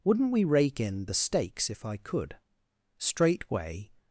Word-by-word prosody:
Wouldn't 230 +7 +3
we 225 -4 +3
rake 145 -6 +3
in 100 -3 -3
the 95 0 -6
stakes - - +1
if - - -12
I 105 -2 -6
could?" 100 - -6 0.6
Straightway 105 - 0
120 Hz, 145 wpm, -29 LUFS, -, 0.6 s, Wouldn't